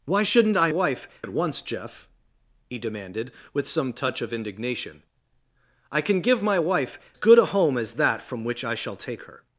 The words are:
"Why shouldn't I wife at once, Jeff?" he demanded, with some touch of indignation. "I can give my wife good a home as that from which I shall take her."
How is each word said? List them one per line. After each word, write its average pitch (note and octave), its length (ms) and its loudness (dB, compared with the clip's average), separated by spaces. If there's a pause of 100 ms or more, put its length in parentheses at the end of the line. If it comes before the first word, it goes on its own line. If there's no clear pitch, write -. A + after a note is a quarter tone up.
"Why G3 180 0
shouldn't G#3+ 340 6
I E3 140 2
wife D#3 400 -2 (120)
at - 80 -10
once, D3 320 -2
Jeff?" - 480 -10 (600)
he B2 100 -10
demanded, G#2+ 520 -6 (220)
with C#3 140 -2
some C3 260 0
touch C3 280 -4
of A#2 120 -4
indignation. G#2+ 720 -8 (880)
"I D3 100 0
can F#3 200 2
give A3 220 2
my G3+ 160 2
wife D#3+ 400 -2 (120)
good A#3 280 8
a G#3 60 4
home D#3+ 320 2
as A2+ 160 -4
that C3 280 0
from A#2 220 -8
which A#2 200 -4
I A#2 120 -4
shall G#2+ 200 -6
take - 280 -8
her." - 200 -20 (160)